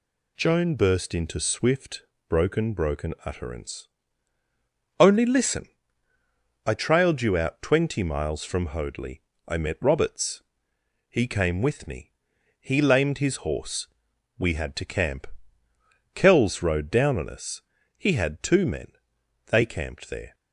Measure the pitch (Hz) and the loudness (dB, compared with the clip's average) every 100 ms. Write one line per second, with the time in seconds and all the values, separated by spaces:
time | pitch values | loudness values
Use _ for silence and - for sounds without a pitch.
0 | _ _ _ - 165 170 175 139 98 92 | _ _ _ -4 0 2 0 2 2 2
1 | - 87 80 - - - 120 135 - - | 0 -4 -4 -4 -4 0 0 0 -6 -18
2 | _ _ _ 82 92 - 110 101 78 73 | _ _ _ 0 2 0 -2 -2 -2 -2
3 | 82 - - - 62 60 50 - - _ | -6 -6 -10 -10 -12 -12 -14 -16 -18 _
4 | _ _ _ _ _ _ _ _ _ _ | _ _ _ _ _ _ _ _ _ _
5 | 190 208 240 262 - - - _ _ _ | 6 8 4 2 0 -6 -10 _ _ _
6 | _ _ _ _ _ _ - 107 - 165 | _ _ _ _ _ _ -4 -2 2 2
7 | 180 147 117 90 80 _ - 156 170 - | 4 2 0 0 0 _ 0 2 2 -2
8 | 87 73 76 78 - 92 85 82 71 - | -2 -2 -4 -6 -4 -4 -2 -4 -6 -8
9 | 65 64 _ _ - 85 78 76 127 156 | -12 -12 _ _ -6 -4 -2 0 0 2
10 | 85 - - - _ _ _ _ _ _ | 0 -2 -10 -10 _ _ _ _ _ _
11 | _ 120 123 104 90 90 135 - - 64 | _ -4 -2 0 0 0 -2 -4 -12 -14
12 | - _ _ _ _ _ - 135 147 131 | -16 _ _ _ _ _ -2 2 4 4
13 | 143 135 139 - - 69 - - - _ | 2 -2 -4 -4 -4 -4 -6 -10 -12 _
14 | _ _ _ - 92 80 73 - - - | _ _ _ -2 -2 0 -4 -6 -6 -2
15 | 80 67 - - - _ _ _ _ _ | -2 -4 -10 -14 -16 _ _ _ _ _
16 | _ - 185 175 101 - 87 78 76 113 | _ 4 6 6 4 0 -2 -2 0 0
17 | 147 113 69 - - - _ _ _ _ | 2 -2 -6 -10 -12 -14 _ _ _ _
18 | 220 139 85 78 - 180 156 69 - _ | 0 0 0 -4 0 2 2 -4 -10 _
19 | _ _ _ _ _ 110 - - 65 62 | _ _ _ _ _ 2 2 -4 -8 -10
20 | - 57 57 _ _ | -12 -12 -12 _ _